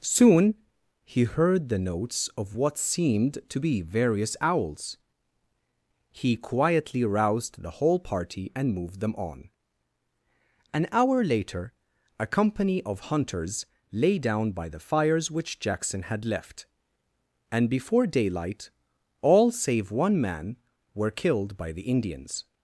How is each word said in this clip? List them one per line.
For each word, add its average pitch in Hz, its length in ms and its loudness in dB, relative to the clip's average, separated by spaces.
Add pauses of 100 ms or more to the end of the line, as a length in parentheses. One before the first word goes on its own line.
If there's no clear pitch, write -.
Soon 214 540 6 (500)
he 120 200 2
heard 165 440 0
the 110 80 2
notes 92 580 -2
of 104 220 -6
what 143 220 -2
seemed 135 600 0 (120)
to 135 100 -4
be 139 220 0
various 107 580 0
owls! 127 560 -2 (1120)
He 120 280 0
quietly 143 680 0
roused 107 580 0
the 87 100 -10
whole 170 280 2
party 95 560 -6
and 131 180 0
moved 90 280 -6
them 107 140 -2
on. 78 340 -10 (1200)
An 156 220 0
hour 254 280 2
later, 107 520 -2 (440)
a 113 80 -2
company 196 580 0
of - 280 -6
hunters 101 540 -4 (260)
lay 165 260 0
down 110 340 0
by 82 180 -6
the 85 100 -12
fires 156 500 0
which 160 300 -6
Jackson 95 440 -4
had 110 200 -6
left, - 420 -6 (840)
and 117 160 2
before 170 380 2
daylight 95 640 -2 (500)
all 208 320 6
save 110 400 -2
one 175 280 2
man 92 360 -4 (380)
were 104 180 0
killed 101 460 -2
by 82 160 -8
the 92 100 -10
Indians. 104 640 -2 (180)